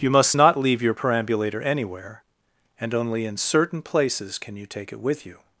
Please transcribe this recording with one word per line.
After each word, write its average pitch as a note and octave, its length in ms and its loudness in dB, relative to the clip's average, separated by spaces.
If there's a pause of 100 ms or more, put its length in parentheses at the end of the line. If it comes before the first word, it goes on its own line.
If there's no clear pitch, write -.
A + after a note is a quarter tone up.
You C3+ 80 0
must C3+ 260 4
not D3 240 6
leave C3 240 2
your A2+ 140 2
perambulator A2 680 0
anywhere, G#2+ 600 -6 (560)
and A2+ 140 -6
only A#2 320 -2
in G#2 140 -6
certain D#3+ 420 0
places C3 560 -2
can - 180 -12
you G2+ 120 -12
take G2+ 260 -12
it A2+ 80 -14
with C#3+ 240 -4
you. F#2 140 -18 (220)